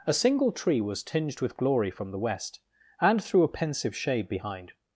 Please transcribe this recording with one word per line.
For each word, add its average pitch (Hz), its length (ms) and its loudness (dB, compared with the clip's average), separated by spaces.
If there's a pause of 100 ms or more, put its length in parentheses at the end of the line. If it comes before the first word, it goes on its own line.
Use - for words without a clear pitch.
A 156 80 2
single 262 360 4
tree 143 300 2
was 101 220 -4
tinged 156 380 -4
with 123 160 -2
glory 123 340 2
from 98 180 -8
the 98 80 -6
west, 104 420 -4 (420)
and 202 220 4
threw 185 200 4
a 156 40 4
pensive 147 480 -4
shade 117 320 -2
behind. 95 440 -6 (240)